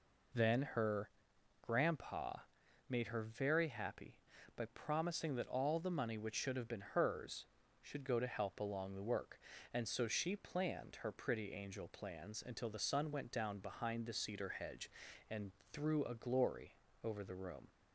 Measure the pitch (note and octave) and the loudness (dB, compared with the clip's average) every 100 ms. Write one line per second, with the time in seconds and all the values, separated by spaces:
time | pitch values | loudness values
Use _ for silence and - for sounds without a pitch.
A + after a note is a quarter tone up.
0 | _ _ _ A#2+ A2 A#2+ C#3+ - A2 G#2 | _ _ _ 4 6 6 4 2 4 2
1 | G#2+ - _ - - _ - A#2 D#3+ D#3+ | -2 -10 _ -20 -20 _ 2 4 6 2
2 | - F2 B1 - - _ - - - B2 | -2 -2 -2 -4 -12 _ -20 -20 -2 0
3 | A2+ A2+ A2 - C#3 D#3+ E3 A2+ F#2+ - | 0 -2 -2 0 2 4 2 0 -4 -4
4 | - - - - - - A2+ - - D3+ | -14 -16 -20 -20 -16 -6 -6 -4 0 2
5 | E3+ E3 D#3+ B2+ - B2+ C#3 E3 F3 E3 | 2 0 0 0 0 2 4 2 2 2
6 | A#2 A2 A2 - - B2+ A#2 G#2+ - F3 | 2 0 0 0 0 0 -2 -4 0 4
7 | C#3 F2+ - - - - _ _ - C#3+ | 4 4 -6 -10 -12 -20 _ _ -8 -6
8 | C3 A#2+ A#2+ - G2+ - G#2 G2 F#2+ G2 | 2 2 2 0 -2 0 -2 0 -2 -2
9 | G#2 A#2+ - - - - - B2 A2+ - | 2 2 0 -14 -16 -16 -4 -2 -2 0
10 | A2+ - F3 G3+ - F3+ F3+ F2+ - - | 2 2 0 -2 -2 0 0 -2 -6 -4
11 | A2+ - - A2+ G#2 G2 G2+ G2 F2 - | -4 -2 0 0 0 -4 -6 -6 -8 -6
12 | G2+ E2 F2+ G#2+ - A2+ A#2 G2+ - C#3+ | -6 -6 -6 -6 -6 -4 -4 -2 0 2
13 | D#3 C#3+ C3 B2 G#2+ G2+ F#2+ - A#2 A#2 | 0 -2 -2 -2 0 -2 -6 -2 0 0
14 | A2+ - - G2+ F#2+ - E2+ A#1+ - - | -2 -2 -4 -2 -2 -2 -6 -6 -10 -12
15 | - - - A2 G2 - - - D3+ D#3 | -14 -16 -6 -4 -4 -8 -10 -2 2 2
16 | C#3 A#2 B2+ C3 A2+ B1 - - - - | 2 -2 2 6 6 2 -10 -18 -20 -6
17 | A2+ G#2 G2 F#2 F#2+ C#2+ - _ _ | -4 -2 -4 -4 -4 -6 -12 _ _